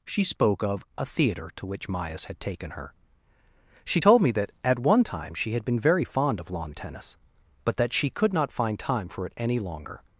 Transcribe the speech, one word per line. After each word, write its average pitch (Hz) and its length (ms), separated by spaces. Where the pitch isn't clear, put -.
She - 180
spoke 107 400
of 101 220
a 135 80
theatre 90 500
to - 100
which 95 220
Myas 87 380
had - 140
taken 90 320
her. - 220
She - 160
told 226 220
me 143 120
that 101 180
at 127 140
one 180 260
time 80 300
she - 180
had 113 120
been 120 160
very 165 240
fond 131 360
of 85 100
lawn 82 220
tennis, - 440
but 117 120
that 120 160
she - 180
could 208 220
not 156 200
find 110 260
time 110 300
for - 180
it 90 100
any 120 220
longer. 82 440